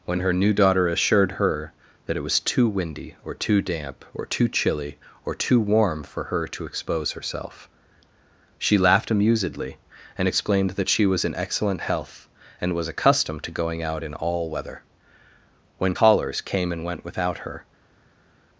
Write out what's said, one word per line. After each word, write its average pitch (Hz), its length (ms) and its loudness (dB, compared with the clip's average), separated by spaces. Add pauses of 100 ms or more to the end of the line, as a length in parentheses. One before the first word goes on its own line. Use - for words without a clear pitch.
When 90 160 -2
her 92 120 2
new 95 200 4
daughter 95 340 4
assured 92 460 2
her 78 400 -2 (320)
that 82 120 -2
it 76 60 -4
was 71 160 -2
too - 280 2
windy 78 560 -4
or 78 100 -8
too 104 280 2
damp 78 420 -6 (100)
or - 120 -6
too - 240 0
chilly 76 480 -2 (260)
or - 120 -4
too - 240 2
warm 101 440 2
for - 220 -8
her 82 220 -2
to - 180 -8
expose 78 460 -4
herself, - 580 -10 (880)
she - 200 2
laughed 92 340 4
amusedly 101 680 2 (400)
and 92 100 0
explained 95 440 0
that 95 180 -2
she - 160 2
was 95 180 2
in 82 120 -2
excellent 92 460 -2
health - 460 -4 (320)
and 90 140 0
was 85 140 -2
accustomed 80 560 0
to - 80 -10
going 82 320 -2
out 80 200 -4
in 76 140 -8
all 85 340 -2
weather. 69 340 -8 (920)
When 95 180 0
callers 98 500 4
came 90 320 -2
and 82 120 -6
went 87 200 -6
without 90 340 -4
her - 280 -12 (920)